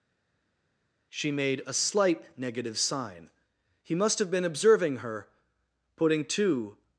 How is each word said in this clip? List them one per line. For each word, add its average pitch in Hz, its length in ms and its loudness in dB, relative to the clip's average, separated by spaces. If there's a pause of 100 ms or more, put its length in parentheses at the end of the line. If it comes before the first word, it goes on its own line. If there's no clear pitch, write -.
(1120)
She 151 200 -4
made 135 340 0
a 131 80 -8
slight - 640 0
negative 120 400 -6
sign. 101 540 -6 (500)
He 165 140 -4
must 208 240 2
have 190 100 0
been 180 140 0
observing 170 540 4
her, 110 300 -10 (680)
putting 156 280 2
two 135 540 -2 (200)